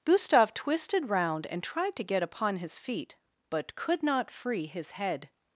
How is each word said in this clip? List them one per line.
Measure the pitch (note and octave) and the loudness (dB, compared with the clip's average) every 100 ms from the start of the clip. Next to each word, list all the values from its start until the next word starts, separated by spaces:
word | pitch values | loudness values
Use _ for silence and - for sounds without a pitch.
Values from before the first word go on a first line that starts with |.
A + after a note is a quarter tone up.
Gustav | - F4+ - C#4 G#3+ | 6 4 8 6 6
twisted | - - D#4+ - G4 B3+ | 2 -2 -2 0 -2 2
round | G3 E3+ D#3 D#3 | 2 2 -2 -4
and | F3 | -6
tried | - E4 G4 | -4 -4 -4
to | G4 | -4
get | F#3 G3 | -2 0
upon | E3+ - G#3+ F#3+ | -2 -2 -2 -2
his | E3+ - | -6 -8
feet, | - G#3+ - - _ _ _ | -6 -6 -6 -16 _ _ _
but | D#3+ - | -4 -4
could | - - E4+ | -6 -2 0
not | D4 C4+ A#3+ | 2 0 -2
free | - B3 A3 | -8 -4 -4
his | D3+ E3+ D3+ | -4 -8 -10
head. | - G3 C#3+ C#3+ _ _ | -6 -4 -4 -8 _ _